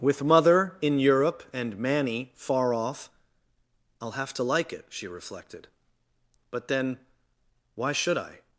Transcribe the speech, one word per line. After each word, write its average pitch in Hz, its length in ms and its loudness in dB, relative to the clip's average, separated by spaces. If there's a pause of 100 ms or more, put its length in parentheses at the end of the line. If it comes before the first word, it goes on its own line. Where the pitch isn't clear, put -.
"With 139 220 2
mother 170 580 6
in 147 180 2
Europe 139 440 2 (100)
and 120 240 -6
Manny 127 580 -2
far 127 380 0
off, 117 360 -6 (920)
I'll 117 100 -8
have 135 220 -6
to 131 100 -4
like 147 300 0
it," - 160 -14
she - 180 -12
reflected, 87 600 -14 (840)
"but 120 180 -8
then, 131 300 -2 (800)
why 127 160 -2
should 147 240 0
I?" 80 240 -8 (180)